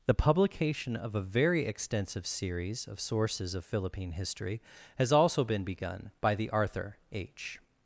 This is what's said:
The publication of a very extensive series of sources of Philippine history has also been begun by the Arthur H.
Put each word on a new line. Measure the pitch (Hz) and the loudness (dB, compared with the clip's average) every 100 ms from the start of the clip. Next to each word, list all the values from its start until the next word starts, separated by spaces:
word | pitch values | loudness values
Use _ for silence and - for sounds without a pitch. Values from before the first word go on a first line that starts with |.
| - | 4
The | |
publication | 120 151 160 196 - 156 147 - | 4 4 4 2 2 -2 -2 -4
of | 113 113 | -4 -2
a | 104 | -2
very | 95 113 156 170 | 0 4 4 4
extensive | 117 - - 110 92 101 | 0 -4 -2 -2 -2 -4
series | - - 95 87 90 113 - | -6 -4 -2 -2 -4 -6 -8
of | 101 | -8
sources | - 110 110 - 92 | -2 0 0 -2 -4
of | 92 | -6
Philippine | - 110 92 101 92 | -2 -2 -2 -4 -6
history | 82 95 - 98 110 - - - - | -6 -6 -6 -6 -6 -10 -20 -16 -2
has | 123 | 4
also | 147 165 - | 6 6 4
been | 117 107 | 0 0
begun | 95 92 90 95 98 _ | -2 -4 -6 -8 -12 _
by | 110 | 0
the | 104 110 | 2 0
Arthur | 107 101 - 95 - _ | 0 0 -2 -8 -12 _
H. | 104 87 - - - _ _ | -8 -8 -10 -14 -14 _ _